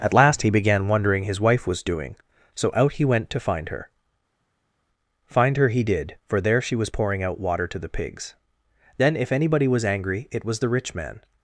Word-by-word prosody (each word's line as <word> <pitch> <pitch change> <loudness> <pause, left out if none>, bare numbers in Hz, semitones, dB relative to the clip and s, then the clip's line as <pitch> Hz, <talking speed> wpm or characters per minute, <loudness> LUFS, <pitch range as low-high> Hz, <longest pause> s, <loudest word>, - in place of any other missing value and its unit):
At 105 - 0
last 140 +4 +7
he 110 - +4
began 105 -2 +3
wondering 100 -2 +2
his 100 -1 -4
wife 115 +1 +3
was 90 0 -3
doing, 80 -8 -5 0.4
so - - -1
out 140 +3 +3
he 150 - 0
went 115 -5 +1
to - - -2
find - - -4
her. - - -10 1.4
Find 130 +3 +2
her 140 -1 +5
he 120 0 0
did, 105 -3 -3
for - - 0
there 115 +3 +3
she 125 - -3
was 110 -3 -2
pouring 100 -2 -3
out 90 +2 -4
water 90 -1 -2
to - - -9
the - - -9
pigs. - - -9 0.6
Then 145 +4 +4
if 125 -2 -3
anybody 150 0 +2
was 120 -3 +1
angry 100 +4 -3
it 115 - -6
was 110 0 -4
the 125 - 0
rich 125 +2 -2
man. - - -10
110 Hz, 210 wpm, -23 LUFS, 100-125 Hz, 1.4 s, last